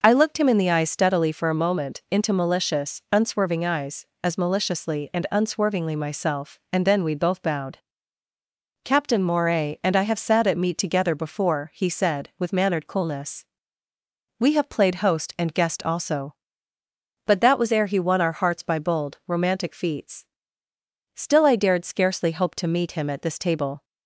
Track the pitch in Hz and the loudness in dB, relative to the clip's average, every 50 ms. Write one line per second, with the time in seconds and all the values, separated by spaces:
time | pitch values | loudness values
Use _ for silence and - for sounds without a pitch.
0 | - 220 240 269 302 311 _ - 302 262 233 208 185 180 170 165 160 - - - | 6 6 6 6 4 2 _ 2 2 4 4 4 4 4 2 2 2 0 0 2
1 | 190 185 185 170 165 156 156 - 165 160 160 156 165 175 180 175 143 135 - - | 2 2 4 2 0 0 -2 -2 -2 -2 0 0 0 0 0 -2 -4 -6 -10 -14
2 | _ _ - 202 208 - 196 185 175 170 175 185 - - 165 147 143 - - - | _ _ -2 -2 0 0 0 0 2 0 0 -2 -2 -2 -2 -4 -4 -4 -8 -10
3 | _ _ - 208 226 - - 208 196 170 170 165 170 175 170 151 139 139 - - | _ _ 0 2 2 0 0 -2 -2 0 0 -2 -2 -2 -2 -4 -4 -8 -10 -12
4 | - _ _ _ - 180 170 - 180 175 190 202 - - 180 - - - 156 147 | -14 _ _ _ -4 -2 0 0 0 0 0 0 0 -2 -4 -4 -2 -4 -4 -4
5 | 147 - - 175 170 - - 208 220 - - - 208 214 202 180 165 160 156 151 | -4 -4 -4 -4 -4 0 0 0 0 0 -2 -2 -2 0 0 -2 -2 -2 -4 -4
6 | 147 147 147 - - 165 147 143 143 - - _ _ _ - 185 180 185 202 202 | -4 -4 -6 -4 -2 -2 -2 -2 -6 -10 -16 _ _ _ -2 0 2 2 2 2
7 | 175 156 151 147 170 175 190 - - 165 151 143 135 135 - _ _ _ _ _ | 2 -2 -2 0 0 -2 -2 -2 -4 -4 -4 -4 -6 -10 -12 _ _ _ _ _
8 | _ _ _ _ _ _ _ _ _ _ _ _ _ _ _ _ _ - 262 285 | _ _ _ _ _ _ _ _ _ _ _ _ _ _ _ _ _ 0 0 0
9 | 285 - 247 202 185 175 170 170 170 170 170 165 151 147 147 _ - 185 185 190 | 2 2 0 2 2 2 2 2 2 2 2 0 0 -4 -6 _ -2 0 2 2
10 | 196 214 226 - - - 220 226 226 208 151 165 180 180 - - - 165 - 180 | 0 0 -2 -4 2 2 2 2 4 2 0 0 0 -2 -2 -4 -4 0 0 0
11 | 185 175 160 151 160 156 - - 196 180 156 143 143 - _ - 190 180 - - | 2 0 -2 -2 -4 -8 -4 -2 0 0 0 0 -4 -10 _ -4 -4 -2 0 0
12 | 190 175 151 143 135 - _ _ 180 175 - 180 190 196 180 160 - - - 196 | -2 -2 -2 -4 -8 -12 _ _ -4 -2 0 0 0 2 0 -2 -4 -4 -4 -4
13 | 170 160 147 139 147 - - - - _ _ _ _ _ _ _ _ _ _ _ | -2 -2 -4 -6 -6 -8 -10 -10 -12 _ _ _ _ _ _ _ _ _ _ _
14 | _ _ _ _ _ _ _ _ 226 285 302 302 285 _ - - 202 185 180 175 | _ _ _ _ _ _ _ _ 2 2 4 2 0 _ 2 2 2 2 2 0
15 | 214 202 165 160 - - - - 170 165 - - 170 165 - - - 160 165 170 | 0 0 0 0 -4 -8 -6 -4 -4 -2 0 0 0 0 -2 -4 -4 -4 -4 -4
16 | - - 160 143 139 147 _ _ _ _ _ _ _ _ _ _ _ _ _ _ | -4 -4 -4 -4 -4 -8 _ _ _ _ _ _ _ _ _ _ _ _ _ _
17 | _ _ _ _ _ - 208 185 226 254 277 - 233 214 220 220 214 190 202 190 | _ _ _ _ _ 0 2 4 4 4 4 4 0 0 2 0 0 0 0 0
18 | 175 175 185 185 175 165 160 - 190 175 170 - - - 165 156 151 175 170 160 | 2 2 2 2 2 0 0 0 -2 -2 -2 -2 -4 -4 -4 -2 0 0 -2 0
19 | 147 143 - _ _ - 175 170 175 180 185 190 - 165 - - - 170 151 127 | -2 -6 -8 _ _ -4 -2 0 0 0 0 -2 -4 -8 -6 -4 -4 -4 -4 -4
20 | - - - - - _ _ _ _ _ _ _ _ _ _ _ _ _ _ _ | -8 -10 -14 -14 -14 _ _ _ _ _ _ _ _ _ _ _ _ _ _ _
21 | _ _ _ - - - 285 311 311 285 254 196 208 190 185 180 175 - - - | _ _ _ -10 0 4 4 6 6 6 4 4 4 2 2 2 -2 -4 -2 0
22 | 185 185 185 - - 165 160 160 190 175 _ - - 165 165 175 175 170 - 165 | 0 0 0 0 -2 -2 0 0 -2 -2 _ -4 -2 -2 0 0 -2 -4 -4 -4
23 | 147 147 143 139 - 165 - - - 180 165 151 143 139 143 147 _ _ _ _ | -4 -4 -6 -4 -4 -6 -6 -2 -2 -2 0 0 -2 -4 -6 -10 _ _ _ _
24 | _ | _